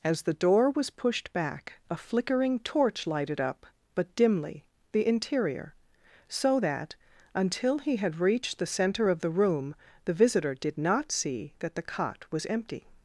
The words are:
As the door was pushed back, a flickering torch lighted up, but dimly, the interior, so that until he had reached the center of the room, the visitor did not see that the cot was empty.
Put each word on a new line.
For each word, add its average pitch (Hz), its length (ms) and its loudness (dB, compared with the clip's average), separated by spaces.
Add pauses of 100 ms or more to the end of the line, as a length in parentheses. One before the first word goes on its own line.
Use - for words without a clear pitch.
As 160 200 0
the 165 100 0
door 202 380 6
was 277 180 -2
pushed - 420 -4
back, - 420 -6 (160)
a 165 60 -4
flickering 254 640 -2
torch - 460 0
lighted 147 340 -2
up, 131 260 -4 (280)
but 180 220 -4
dimly, 180 500 2 (260)
the 214 140 0
interior, 226 720 -2 (520)
so 269 320 0
that 151 360 -2 (380)
until 190 440 0
he 277 200 -2
had 170 220 -2
reached 202 380 0
the 175 80 -2
center 196 440 0
of 170 120 2
the 170 100 -2
room, 160 440 2 (320)
the 175 80 0
visitor 175 400 4
did 151 240 -4
not 190 340 0
see 135 480 -6
that 165 140 -6
the 170 80 -6
cot - 480 -6
was 160 160 -4
empty. 220 440 -6 (140)